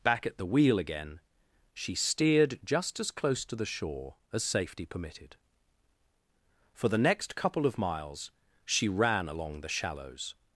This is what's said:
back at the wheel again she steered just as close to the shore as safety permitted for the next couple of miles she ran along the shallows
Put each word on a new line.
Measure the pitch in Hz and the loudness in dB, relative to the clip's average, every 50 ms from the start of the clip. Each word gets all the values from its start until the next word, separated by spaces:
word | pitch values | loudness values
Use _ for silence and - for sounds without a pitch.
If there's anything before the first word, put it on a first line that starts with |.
| _ | _
back | 120 120 117 - | 2 2 2 -2
at | 113 - | -8 -6
the | - 95 | -4 -4
wheel | 90 104 143 151 131 117 95 | 2 4 6 6 6 6 4
again | 85 - 78 76 76 76 76 82 _ _ _ _ _ _ _ _ _ _ _ | 0 -4 -6 -8 -8 -10 -14 -16 _ _ _ _ _ _ _ _ _ _ _
she | - - - 92 | -10 -8 -6 -4
steered | - - - - - 156 156 156 151 151 139 160 - - | -4 -2 -2 0 2 4 6 8 6 6 6 2 -10 -2
just | - 139 170 185 - - - | 0 0 0 0 -2 -6 -4
as | 220 - | -6 -6
close | - - - 143 131 - - | -4 0 0 0 0 0 -2
to | - 123 | -6 -4
the | 110 107 | -4 -4
shore | - - - 101 80 73 65 67 67 - _ _ _ - | -4 -4 -6 -6 -6 -6 -6 -10 -12 -14 _ _ _ -4
as | 113 - | -2 -2
safety | - - 104 92 - - - 87 | 0 0 0 0 -2 -6 -12 -12
permitted | - - 90 85 80 - - - 69 - _ _ _ _ _ _ _ _ _ _ _ _ _ _ _ _ _ _ _ _ _ _ _ _ _ _ _ _ | -8 -6 -8 -8 -8 -10 -16 -20 -20 -20 _ _ _ _ _ _ _ _ _ _ _ _ _ _ _ _ _ _ _ _ _ _ _ _ _ _ _ _
for | - - 113 | 0 2 2
the | 110 | 4
next | 110 120 165 208 - - - - | 4 4 4 2 0 -4 -10 -6
couple | - - - - 170 143 | -2 -2 0 0 2 0
of | 135 - | 0 0
miles | - 101 90 82 78 76 73 73 - - - _ _ _ _ _ _ _ | 0 -2 -2 -2 -4 -6 -10 -10 -12 -14 -14 _ _ _ _ _ _ _
she | - - - 117 | -2 0 2 2
ran | 104 95 98 113 117 110 98 90 78 | 2 2 4 4 4 4 2 0 -2
along | 76 82 80 78 76 76 | -4 -6 -6 -6 -8 -10
the | 73 80 | -8 -6
shallows | - - - 87 76 71 67 67 64 - - - - _ _ _ _ | -4 -4 -4 -4 -6 -8 -12 -14 -12 -12 -12 -12 -12 _ _ _ _